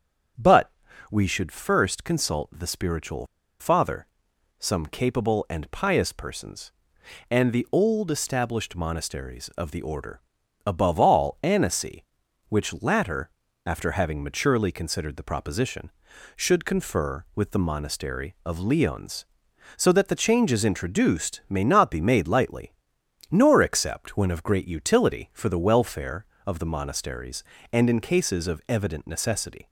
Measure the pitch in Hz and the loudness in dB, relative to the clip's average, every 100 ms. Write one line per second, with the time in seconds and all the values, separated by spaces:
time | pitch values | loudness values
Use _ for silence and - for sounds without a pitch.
0 | _ _ _ - 117 190 - _ _ - | _ _ _ 0 8 8 6 _ _ -20
1 | - 107 95 - 87 - - 196 95 - | -2 0 0 0 -6 -6 0 2 2 -2
2 | - 165 - 76 - 85 90 - 90 82 | -4 -2 0 -4 -6 -8 -10 -4 -4 -4
3 | - 69 60 _ _ _ - 175 - - | -6 -10 -10 _ _ _ 2 2 2 -4
4 | - _ _ _ _ _ - 92 78 - | -10 _ _ _ _ _ -4 -4 -4 -2
5 | 123 123 110 107 - 82 73 - 196 156 | -2 0 0 0 -2 -8 -8 -4 0 0
6 | 87 - - - 101 - - _ _ _ | 0 -6 -12 -12 -14 -16 -18 _ _ _
7 | - - _ 120 127 120 - 160 214 220 | -20 -20 _ 2 4 2 0 2 2 2
8 | 190 147 - 131 120 113 - 87 82 82 | -2 -4 -2 -2 -2 -4 -6 -6 -4 -4
9 | - 73 65 62 - - 80 82 - 76 | -6 -8 -10 -12 -12 -8 -6 -6 -6 -6
10 | 52 - _ _ _ _ - 87 92 82 | -8 -16 _ _ _ _ -6 2 2 4
11 | 160 101 71 - 160 202 101 - - - | 4 4 0 -2 0 2 0 -2 -8 -14
12 | _ _ _ _ _ 107 - 73 123 214 | _ _ _ _ _ -2 -2 -6 -2 0
13 | 165 71 69 _ _ _ - 82 85 92 | 0 -6 -8 _ _ _ -6 -4 -2 0
14 | 82 76 71 - 143 123 98 - 82 - | -2 -2 -6 -2 0 2 0 -4 -6 -4
15 | 78 67 - 76 - 78 127 - - _ | -6 -10 -8 -6 -6 -4 -4 -6 -14 _
16 | _ - - - - 180 - 190 - 92 | _ -20 -20 -8 0 0 2 -2 0 -2
17 | 71 69 - - 101 101 85 76 73 - | -2 -6 -8 -4 -2 0 0 -2 -6 -6
18 | 71 64 71 _ - 82 98 160 104 55 | -6 -6 -10 _ -8 -4 0 2 2 -2
19 | 50 - - _ _ _ - - 185 175 | -10 -14 -14 _ _ _ -20 0 4 4
20 | 190 170 - 233 214 113 107 90 87 110 | 2 0 2 4 4 2 2 0 -2 0
21 | 240 85 - - _ 95 107 202 185 80 | 2 0 -4 -10 _ 0 4 6 4 2
22 | 90 123 78 120 110 - - _ _ _ | 2 2 2 0 0 -6 -16 _ _ _
23 | _ _ - 175 294 233 87 - 71 - | _ _ -2 4 6 6 4 2 -4 -6
24 | - - 95 85 - 95 87 80 - 269 | -8 -2 0 0 0 -2 0 -6 2 4
25 | 214 58 - - 110 85 92 117 117 - | 4 0 -12 -4 -2 2 4 4 2 -6
26 | 65 71 - _ - 85 82 78 71 - | -8 -10 -14 _ -8 -4 -4 -4 -6 -8
27 | 73 62 62 - - - - 120 120 117 | -8 -10 -10 -14 -16 -20 -2 2 4 2
28 | - 180 - 90 85 78 - 117 98 78 | 2 0 0 -2 -4 -6 -4 -2 -2 -6
29 | - 80 120 104 - - - | -8 -6 -4 -4 -6 -14 -20